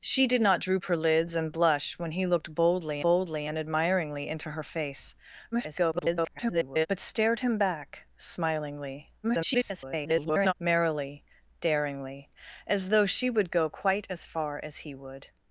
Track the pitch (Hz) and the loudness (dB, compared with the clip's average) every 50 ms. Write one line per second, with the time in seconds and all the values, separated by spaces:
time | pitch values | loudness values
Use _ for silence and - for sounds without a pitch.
0 | - - - 262 269 233 254 240 220 202 185 160 - 185 185 185 - - 180 160 | 0 2 4 4 4 4 4 4 6 4 4 4 2 0 0 0 2 0 0 2
1 | 156 160 160 160 170 170 165 165 160 156 151 160 170 165 151 143 - - - - | 4 4 4 4 2 2 0 -2 -2 -2 2 4 4 4 4 2 0 -4 -6 -4
2 | 175 165 156 180 185 180 175 165 - 170 156 170 165 170 180 185 165 151 147 147 | -6 -4 -2 -2 2 2 2 2 0 -4 0 4 4 4 4 2 0 -4 -4 0
3 | 151 170 175 180 190 170 156 151 147 147 156 156 151 156 156 156 165 175 190 185 | 4 4 4 4 2 0 -4 -4 -4 -2 -2 -4 -2 0 0 0 2 2 2 0
4 | 160 147 147 143 143 139 160 156 - 160 147 160 151 - - 170 151 143 139 - | 0 -2 -4 -6 -6 -6 -6 -6 -6 -6 -6 -8 -8 -6 -6 -6 -6 -4 -6 -6
5 | - - - _ - - - - - _ 226 240 - - - - 175 165 160 165 | -6 -8 -8 _ -20 -20 -20 -20 -10 _ -4 -4 -4 -4 0 2 2 2 2 0
6 | 147 165 175 175 165 - _ - - 233 175 170 147 135 135 160 160 - 196 180 | 0 0 0 0 -2 -2 _ -4 -4 0 0 0 -2 0 0 0 0 0 0 -2
7 | - - - - 214 226 233 226 254 247 226 202 202 190 170 151 143 - - - | -2 -2 0 2 2 2 2 0 0 0 2 2 2 0 0 -4 -8 -14 -16 -20
8 | - _ _ - - - - - 165 160 160 156 151 147 147 147 143 139 135 143 | -20 _ _ -8 -6 -6 -2 -2 0 0 0 -2 -2 -6 -6 -8 -8 -8 -10 -10
9 | - _ _ _ - 226 240 254 - - - 247 247 - 196 - - 135 143 156 | -14 _ _ _ -2 0 0 2 2 2 2 2 0 0 -6 -8 -8 -6 -6 -6
10 | 147 165 165 165 151 160 156 196 196 190 - _ 170 170 170 170 170 165 156 151 | 0 0 0 0 2 0 0 2 2 2 0 _ 0 2 2 2 2 0 0 -2
11 | 139 139 143 147 _ _ - - _ _ _ _ - 165 151 147 147 143 139 139 | -4 -6 -8 -16 _ _ -20 -20 _ _ _ _ -2 0 0 2 0 -2 -4 -6
12 | 135 131 139 139 143 _ _ - - - - - - - 202 196 185 185 214 214 | -8 -8 -10 -12 -16 _ _ -20 -20 -20 -20 -18 -4 -2 -2 0 2 2 4 4
13 | 208 196 - - 254 254 233 220 196 170 - 175 160 151 - - - 196 190 208 | 4 4 2 0 0 0 2 0 0 2 2 0 0 0 -2 0 0 2 2 2
14 | 202 - 185 - - - - 165 156 151 143 147 - 151 147 - - 156 139 135 | -2 -6 -8 -10 -10 -6 -4 -4 -4 -2 -4 -6 -8 -8 -8 -8 -8 -10 -12 -10
15 | 135 135 135 139 - - _ _ _ _ | -12 -12 -12 -14 -16 -20 _ _ _ _